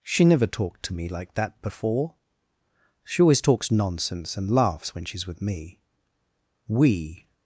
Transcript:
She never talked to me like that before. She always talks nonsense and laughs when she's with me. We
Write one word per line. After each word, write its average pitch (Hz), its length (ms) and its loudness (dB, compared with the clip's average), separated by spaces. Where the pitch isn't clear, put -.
She - 220 2
never 147 220 6
talked - 360 -6
to - 100 -8
me 85 140 -6
like 87 280 -8
that - 260 -6
before. 113 540 -4
She - 180 -2
always 156 200 6
talks 123 300 0
nonsense 90 680 -2
and 101 160 -2
laughs 110 420 0
when 87 100 -10
she's 85 220 -10
with 87 140 -10
me. 92 380 -6
We 104 600 0